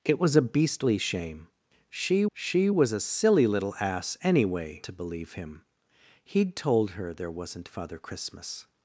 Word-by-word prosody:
It 150 +1 +2
was 170 -4 +3
a 155 - +9
beastly 135 -2 +1
shame. 80 -5 -5 0.4
She 195 +3 +1
she 185 +3 +1
was 150 - +4
a 105 - -2
silly 210 - +4
little 100 -1 -1
ass, 95 -3 -3
anyway, 95 - +1
to - - -10
believe 85 -2 -10
him. 80 -4 -12 0.6
He'd 200 -2 0
told 115 -8 +1
her 90 -2 -8
there 85 0 -8
wasn't 85 +1 -10
Father - - -11
Christmas. - - -10
105 Hz, 155 wpm, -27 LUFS, -, 0.6 s, a